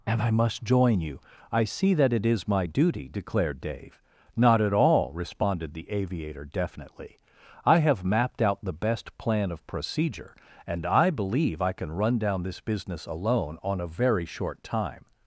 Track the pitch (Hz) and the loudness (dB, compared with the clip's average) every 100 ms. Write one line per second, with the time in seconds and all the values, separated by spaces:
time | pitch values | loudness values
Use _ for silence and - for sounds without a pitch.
0 | - 113 113 113 117 - 107 127 123 104 | 0 0 2 4 2 0 2 4 6 4
1 | 78 69 - - - 110 143 - 190 165 | 0 -6 -14 -20 -4 -2 -2 0 2 4
2 | 131 117 113 113 - 98 87 101 175 110 | 4 4 2 0 2 0 0 2 2 0
3 | 65 104 - 107 82 69 78 69 73 _ | -8 -10 -2 0 0 -2 -8 -8 -12 _
4 | _ _ _ - 123 113 104 101 147 143 | _ _ _ 4 6 6 4 4 6 4
5 | 65 78 87 - 101 92 80 80 - 104 | 2 -6 -8 -2 -2 0 -4 -8 -6 -4
6 | 95 90 78 71 73 95 87 - 71 - | -2 -4 -6 -8 -6 -4 -4 -6 -16 -14
7 | 71 - _ _ - - - 165 156 110 | -16 -16 _ _ -20 -4 2 4 4 0
8 | 92 110 123 - 107 101 92 80 107 117 | 2 0 0 0 0 0 -6 -2 -2 -2
9 | - - 123 107 98 82 - 82 - - | -6 -6 -2 0 0 -4 -6 -8 -4 -2
10 | 165 - 58 _ - - - 87 85 107 | -2 -4 -14 _ -20 -18 -6 -4 2 2
11 | 180 135 98 120 151 80 92 - 82 82 | 2 0 -2 0 0 0 -2 -2 -6 -2
12 | 110 123 104 95 90 - - 104 - 82 | 0 0 0 -2 -4 -6 -4 -4 -4 -8
13 | - 82 104 120 76 80 98 95 87 82 | -6 -4 0 0 -2 -6 -4 -4 -4 -2
14 | 127 104 85 - 87 - - 113 90 62 | 0 2 -2 -4 -6 -6 -6 -4 -4 -8
15 | - _ | -20 _